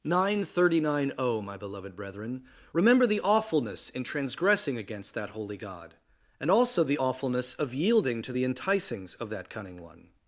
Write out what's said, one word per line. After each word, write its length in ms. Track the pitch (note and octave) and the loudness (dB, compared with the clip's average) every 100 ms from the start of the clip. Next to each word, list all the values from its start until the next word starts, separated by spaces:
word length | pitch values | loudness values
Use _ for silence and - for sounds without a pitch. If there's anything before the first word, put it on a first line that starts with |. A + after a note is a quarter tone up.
Nine 420 | D3 F3+ F#3+ G#3 | 2 2 2 0
thirty 400 | F3+ - F3+ E3 D3+ | -2 2 2 4 2
nine 280 | D3 C#3 - | 0 -2 -2
O, 240 | B2+ A2+ | -2 -2
my 140 | G2+ G2 | -4 -8
beloved 380 | G2+ G2+ F#2+ | -8 -10 -10
brethren, 460 | F2+ G2 G2 A2 B2+ - - - | -10 -10 -8 -8 -10 -12 -20 -4
remember 320 | E3 G#3 B3+ | 4 6 6
the 140 | A#3+ G#3 | 6 2
awfulness 720 | F#3 G#3+ A3 D#3 A2 F2+ - | 4 2 4 0 0 -6 -6
in 160 | C3 | -6
transgressing 760 | B2 D3 C3+ - F#3 G3+ - A#2+ | -4 -4 -4 0 2 4 2 -2
against 340 | G2 G#2 G2 | -6 -6 -4
that 160 | A2+ G#2 | -4 -6
Holy 260 | A2 G#2 G2+ | -8 -8 -6
God, 400 | G2+ F2+ E2 _ _ _ _ _ | -8 -12 -16 _ _ _ _ _
and 100 | C#3+ | 2
also 360 | G#3+ B3 - | 4 6 4
the 140 | C#3 C#3+ | 2 2
awfulness 580 | C3 B2 C3 B2 B2 | 0 0 -2 0 -2
of 200 | - C3 | -4 -4
yielding 460 | C3 F#3 A#3 C3+ A#2 | 0 4 4 2 -2
to 140 | A2+ | -4
the 120 | B2+ | -2
enticings 680 | B2+ B2+ - G3 - G#2+ F#2 - | -2 -2 0 2 2 -2 -8 -8
of 100 | A2 | -6
that 200 | G2+ F2+ | -8 -8
cunning 300 | A2+ F#2+ F2 | -10 -10 -12
one. 280 | E2+ D#2+ E2+ _ | -16 -18 -20 _